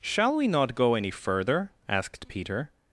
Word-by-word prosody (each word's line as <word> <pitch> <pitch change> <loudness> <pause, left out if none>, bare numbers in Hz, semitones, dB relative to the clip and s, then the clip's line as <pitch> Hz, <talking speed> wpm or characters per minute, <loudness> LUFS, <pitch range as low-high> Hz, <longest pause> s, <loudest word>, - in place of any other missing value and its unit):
Shall 235 +8 +3
we 295 -4 +2
not 140 - +2
go 120 -2 +4
any 100 -4 -1
further?" 95 - -1 0.2
asked 95 -1 -3
Peter. - - -6
130 Hz, 165 wpm, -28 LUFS, -, 0.2 s, go